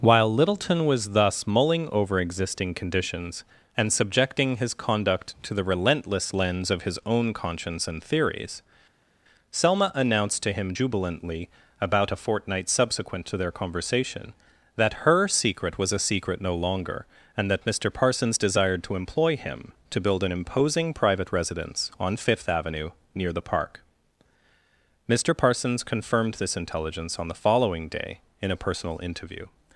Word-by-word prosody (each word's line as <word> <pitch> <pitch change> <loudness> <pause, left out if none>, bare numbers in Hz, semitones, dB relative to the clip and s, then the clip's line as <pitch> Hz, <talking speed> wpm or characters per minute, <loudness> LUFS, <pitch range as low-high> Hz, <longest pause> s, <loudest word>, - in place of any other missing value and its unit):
While 115 -1 +7
Littleton 175 - +3
was 120 -8 +1
thus 105 -1 +4
mulling 155 +10 +3
over 100 -2 +1
existing 90 +1 -3
conditions, 90 -2 -4 0.3
and 110 -2 +3
subjecting 130 +4 +3
his 120 -2 -1
conduct 105 -4 -1
to - - -6
the 100 -1 -1
relentless 95 +2 +1
lens 90 0 0
of 95 -4 0
his 90 -3 -4
own 115 0 +1
conscience 85 -1 -4
and 80 -1 -8
theories, - - -1 0.9
Selma 190 +3 +4
announced 110 -6 +2
to 105 - +1
him 100 -2 -4
jubilantly, 90 -7 -3 0.3
about 100 -1 +2
a - - -2
fortnight 95 -4 -3
subsequent 105 -7 +1
to 105 - -4
their 90 -2 -2
conversation, 95 +8 -3 0.4
that 110 +6 +1
her 175 +6 +7
secret 115 - +1
was 95 -1 +2
a 100 - 0
secret 95 -3 0
no 90 -3 -2
longer, 90 +1 -3 0.3
and 100 -2 -1
that 95 - 0
Mister 110 -1 +1
Parsons 125 -2 +2
desired 95 -3 +2
to 100 - -5
employ 150 - +1
him - - -10 0.2
to - - -2
build 95 -1 +1
an 95 -2 0
imposing 145 - 0
private 95 -8 +1
residence - - -2
on - - -1
Fifth - - 0
Avenue 80 0 -2 0.2
near 90 -2 -2
the - - -4
Park. - - -3 1.2
Mister 120 +8 +3
Parsons 125 -4 +2
confirmed 115 0 0
this 95 -1 -2
intelligence 80 0 -5
on 85 - -5
the 80 - -7
following 95 -8 +2
day - - -7 0.2
in - - -2
a - - -1
personal 80 -2 -4
interview. 85 -1 -9
100 Hz, 150 wpm, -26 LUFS, 90-120 Hz, 1.2 s, While